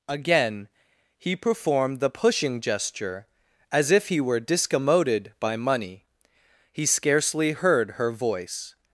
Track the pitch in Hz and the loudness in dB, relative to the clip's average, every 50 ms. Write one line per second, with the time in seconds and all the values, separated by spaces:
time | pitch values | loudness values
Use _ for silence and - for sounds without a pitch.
0 | _ - 143 147 135 165 170 156 127 110 107 104 101 _ _ _ _ _ _ _ | _ -8 -8 -6 2 4 4 4 4 2 -2 -6 -12 _ _ _ _ _ _ _
1 | _ _ _ _ - 180 185 180 - 233 220 - - 160 143 135 131 131 135 127 | _ _ _ _ -6 -4 -4 -2 -2 -2 -2 0 0 0 2 2 2 0 -2 -2
2 | 135 135 - - - 226 - - 156 139 123 120 117 123 107 101 - - - - | -2 -2 -2 2 0 2 2 2 -2 -2 -4 -4 -2 -4 -4 -2 -4 -8 -8 -8
3 | 110 92 90 95 - _ _ _ _ _ _ _ _ _ - 147 147 131 185 208 | -8 -8 -8 -10 -14 _ _ _ _ _ _ _ _ _ 0 0 4 4 4 2
4 | - - 185 151 135 123 123 117 117 - 165 175 - - - 139 135 139 160 180 | 4 2 0 0 2 0 0 -2 0 0 0 0 0 0 0 0 4 4 4 4
5 | 165 131 113 104 98 107 _ _ - 110 113 113 120 135 135 123 104 90 92 95 | 4 2 0 0 -2 -6 _ _ -4 -4 -4 -2 -2 -2 -2 -2 -4 -8 -14 -18
6 | _ _ _ _ _ _ _ _ _ _ _ _ _ _ _ - 156 139 - - | _ _ _ _ _ _ _ _ _ _ _ _ _ _ _ -4 -2 0 0 0
7 | - 147 143 151 147 - - 156 156 156 156 - 180 185 165 123 110 98 - - | 2 2 2 4 2 0 -2 0 0 0 -2 0 2 4 4 4 2 -2 -2 -4
8 | 120 117 117 110 127 117 104 90 90 - - - - - _ _ _ _ | -4 -4 -2 -2 -2 -2 -2 -2 -6 -10 -12 -12 -12 -14 _ _ _ _